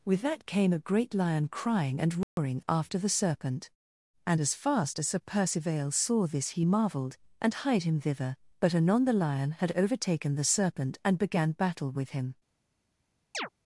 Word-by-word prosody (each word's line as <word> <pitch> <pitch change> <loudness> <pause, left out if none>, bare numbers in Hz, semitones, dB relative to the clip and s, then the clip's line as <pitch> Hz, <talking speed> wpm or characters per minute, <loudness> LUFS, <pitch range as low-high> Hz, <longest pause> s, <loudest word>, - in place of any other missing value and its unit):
With 190 -2 +1
that 310 +2 -3
came 190 0 +3
a 170 - -1
great 220 +9 0
lion 165 -6 +1
crying 155 - -1
and 165 +1 +1
roaring 145 -8 -3
after 165 +4 0
the 205 +3 -1
serpent. 155 - 0 0.6
And 170 -3 +2
as 145 -3 +2
fast 220 - 0
as 150 - +1
Sir 190 - 0
Percivale 170 -6 -1
saw 220 - +3
this 145 -2 -2
he 170 -2 0
marvelled, 170 -10 +1 0.2
and 225 -1 +2
hied 250 -10 +1
him 160 -3 0
thither, 135 -3 -3 0.2
but 180 -2 +3
anon 190 +10 +5
the 255 - +3
lion 145 -7 +1
had 175 +1 -1
overtaken 180 - +1
the 145 0 -2
serpent 155 -7 +2
and 195 -2 +4
began 170 -5 +1
battle 165 -6 -2
with 135 -1 -5
him. 130 -3 -5
170 Hz, 170 wpm, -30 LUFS, 145-195 Hz, 0.6 s, anon